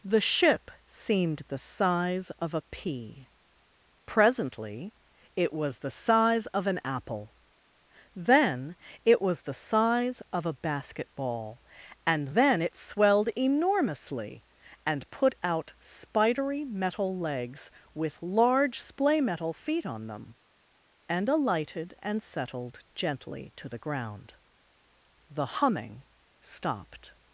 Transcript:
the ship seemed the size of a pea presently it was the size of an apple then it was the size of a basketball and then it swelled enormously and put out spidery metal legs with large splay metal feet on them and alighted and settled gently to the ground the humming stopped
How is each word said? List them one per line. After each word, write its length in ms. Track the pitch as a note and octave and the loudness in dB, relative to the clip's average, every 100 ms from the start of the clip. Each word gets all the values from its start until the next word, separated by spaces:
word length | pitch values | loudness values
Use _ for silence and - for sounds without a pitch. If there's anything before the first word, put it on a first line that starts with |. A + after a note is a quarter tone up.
the 180 | G3 G#3+ | 2 2
ship 500 | - - F4 G#3 - - _ | 4 6 6 4 -2 -20 _
seemed 560 | - - G3+ E3+ D3+ - | -10 0 2 2 0 -6
the 120 | C#3 | -8
size 720 | - - F#3+ F3 F3+ F#3 F#3 - | -6 0 2 4 0 -2 -6 -6
of 160 | E3 | -4
a 80 | D#3 _ | -4 _
pea 560 | - F#3 C3 A2 A#2 C3 _ _ _ _ _ _ _ - | -8 -6 -6 -8 -16 -20 _ _ _ _ _ _ _ 0
presently 880 | - G#3+ B3+ C#3 - G#2+ G#2+ F#3+ _ _ _ _ | 6 6 6 -4 -4 -10 -8 -12 _ _ _ _
it 180 | - E3+ | 0 0
was 260 | D#3 D3 B2+ | 0 -2 -2
the 120 | C#3 | -8
size 560 | - - A3+ A3+ A#3 G#3+ | -4 2 4 4 2 -2
of 180 | G3 | -2
an 140 | F#3 F#3+ | 0 -2
apple 520 | C3 C3 - A2 G#2+ _ _ _ _ _ _ - - | -2 -6 -6 -8 -8 _ _ _ _ _ _ -20 -18
then 600 | F#3+ E3+ C4+ A#3+ B2+ C#3 F3+ - - | -4 4 6 6 0 -8 -12 -20 0
it 160 | - A#3 | 4 6
was 220 | F#3+ F3 | 4 0
the 100 | - | -4
size 720 | C3+ - A3 A3+ A#3+ B3 B3 - | -8 0 2 4 2 -2 -6 -6
of 140 | F3+ E3 | -4 -2
a 100 | D3 | -4
basketball 1040 | D#3+ C#3+ - - - - C3 A#2 A2 A#2 _ - - - | -4 -4 -6 -10 -10 -6 -4 -4 -6 -12 _ -20 -20 -4
and 240 | - D#3+ C#3 | 0 0 2
then 340 | E3 C#4 F#3+ | 4 4 4
it 140 | E3 - | 0 -4
swelled 520 | - - G#3 G3+ G#3 - | -8 4 6 6 2 0
enormously 1080 | C4 C#4+ F4+ G4+ B3 C#3+ - B2+ G#2 - _ _ - - - | 0 2 2 2 0 -2 -6 -6 -6 -12 _ _ -20 -6 -2
and 240 | D3 - | -2 -4
put 260 | - C4 - | 2 2 2
out 300 | F3+ E3 - - | -2 -2 -4 -16
spidery 800 | - - - G#3+ A3 A#3+ C4+ C#4+ | -12 -12 -2 2 2 2 -2 -4
metal 540 | C#4+ G3 F#3+ - F#3+ F#3 | -6 -2 -2 0 -2 -2
legs 520 | E3 C#3 B2 C3+ - - - | -2 -2 -4 -8 -18 -20 -14
with 280 | D#3 D#3 - | -4 -4 -4
large 580 | E3+ G#3 A#3+ C4 C#4+ - | -2 4 4 4 2 -2
splay 400 | - - C#4 D#4 | -10 0 2 4
metal 320 | B3 E3 E3 | 2 -2 -4
feet 340 | - - E4 G3 | -6 -4 -4 -4
on 220 | A2+ A2 | -6 -8
them 280 | G#2+ G#2+ - _ _ _ _ _ _ - | -10 -12 -20 _ _ _ _ _ _ -4
and 180 | F3 G#3+ | -2 2
alighted 680 | D#4 C4 E3+ D3+ F3 E3+ - | 2 2 0 -2 -6 -8 -8
and 200 | G#3 G#3+ | -4 -4
settled 580 | - D#3+ B2+ B2+ B2 - - | -4 -6 -4 -6 -10 -12 -14
gently 580 | - F3 C3+ - C#3 G2+ - | -4 -4 -4 -8 -12 -12 -14
to 100 | B2 | -12
the 120 | A#2+ | -8
ground 560 | D3+ C#3+ A2+ G#2 - - _ _ _ _ _ _ _ _ _ | -4 -4 -6 -10 -16 -20 _ _ _ _ _ _ _ _ _
the 300 | C#3+ C3+ - | -6 -4 0
humming 440 | C#4 D#3+ G#2+ A2 - _ _ _ | 0 0 -6 -16 -20 _ _ _
stopped 760 | - - E3+ G#2+ E2+ - - - _ | -14 -6 -4 -6 -10 -20 -20 -20 _